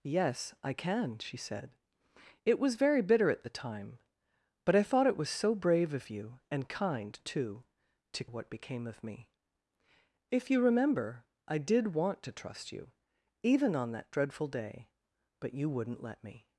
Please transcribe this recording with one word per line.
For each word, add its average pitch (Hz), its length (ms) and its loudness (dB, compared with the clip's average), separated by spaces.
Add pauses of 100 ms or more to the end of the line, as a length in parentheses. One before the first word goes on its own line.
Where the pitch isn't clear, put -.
"Yes, 147 600 0
I 135 100 -2
can," 170 460 -2
she - 180 -10
said. - 340 -8 (760)
"It 226 140 4
was 247 160 2
very 277 260 4
bitter 202 280 6
at - 140 0
the 123 60 -8
time, 107 500 -10 (680)
but 175 100 4
I 202 80 8
thought 262 240 4
it 240 100 4
was 151 120 -2
so 214 240 0
brave 170 400 2
of 135 160 -8
you 110 300 -10 (100)
and 139 180 -2
kind, 117 560 -4
too 120 400 -4 (500)
to - 120 -8
what 113 240 -10
became 120 380 -8
of - 160 -12
me. 110 260 -12 (1000)
If 247 180 0
you 262 100 6
remember, 233 640 2 (220)
I 156 120 -2
did 208 360 2
want 175 300 0
to - 80 -10
trust - 400 -12
you, - 180 -12 (540)
even 254 320 4
on 120 160 0
that - 180 -8
dreadful 143 380 -2
day, 117 420 -8 (480)
but - 160 -8
you 143 160 -2
wouldn't 120 320 -4
let 113 220 -10
me." 107 240 -16 (100)